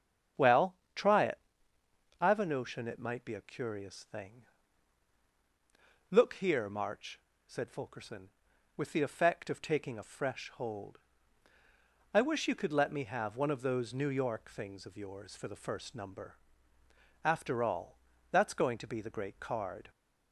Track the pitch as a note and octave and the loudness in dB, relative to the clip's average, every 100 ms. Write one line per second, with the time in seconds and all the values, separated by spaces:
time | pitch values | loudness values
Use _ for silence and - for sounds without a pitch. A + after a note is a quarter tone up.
0 | _ _ _ - C3 B2 F#3 _ _ - | _ _ _ 6 8 8 6 _ _ 2
1 | G3 G#3 A#2+ - _ _ _ _ _ _ | 6 6 4 -2 _ _ _ _ _ _
2 | _ _ F3+ G#3+ F#3 C3+ B2 - A#2 A#2+ | _ _ 4 4 2 -2 -2 -6 -6 -4
3 | A#2 A#2+ B2 G2+ - - A#2+ G#2 G2 - | -6 -6 -6 -10 -10 -6 -6 -6 -10 -14
4 | - A2 G2 A#2+ A2+ _ _ _ _ _ | -12 -12 -12 -18 -20 _ _ _ _ _
5 | _ _ _ _ _ _ _ _ _ _ | _ _ _ _ _ _ _ _ _ _
6 | _ F#3 - - F#3+ C#3 G#2 G#2 G2+ A2 | _ 6 6 2 0 2 0 -4 -4 -6
7 | - - _ _ _ - A#2 - B2 - | -12 -16 _ _ _ -8 -8 -8 -10 -12
8 | - G#2+ F#2+ _ _ _ _ - D3+ E3 | -14 -14 -16 _ _ _ _ -6 -2 0
9 | C#3 - E3+ E3+ - C#3+ - D3+ D3 A2 | 0 4 2 2 -8 -8 0 -2 -2 -10
10 | - - C3+ - - - A#2+ G#2 G2+ - | -12 -4 -4 -4 -14 -8 -6 -6 -10 -18
11 | _ _ _ _ _ _ _ _ _ _ | _ _ _ _ _ _ _ _ _ _
12 | _ G#3 C4+ D4+ - C4 F3+ D3 C#3+ D3 | _ 2 4 0 -2 -2 0 2 2 0
13 | C3+ B2+ G#2+ A2+ C#3+ C3+ C3 B2+ A#2 B2+ | -4 -4 -4 0 0 0 0 0 -2 -4
14 | C#3+ C3+ B2+ A2 - - G2+ G2 G#2 G2 | -2 0 0 -2 -8 -10 -10 -10 -14 -12
15 | G2+ G2 G#2+ - A#2+ G2+ - G2+ - A#2+ | -10 -12 -14 -12 -12 -8 -8 -8 -8 -10
16 | G2 F#2+ G2+ - _ _ _ _ _ _ | -10 -10 -14 -16 _ _ _ _ _ _
17 | - _ D#3+ D#3+ - A#2+ A#2 F2 - - | -20 _ 0 0 -2 0 0 0 -6 -20
18 | _ _ _ F3 G#3 - D3 A#2 A2+ A2+ | _ _ _ 4 4 2 0 0 -6 -6
19 | G#2+ - G2 - - A#2+ F#2+ F2+ - _ | -6 -6 -6 -8 -6 -4 -4 -8 -14 _
20 | _ _ _ | _ _ _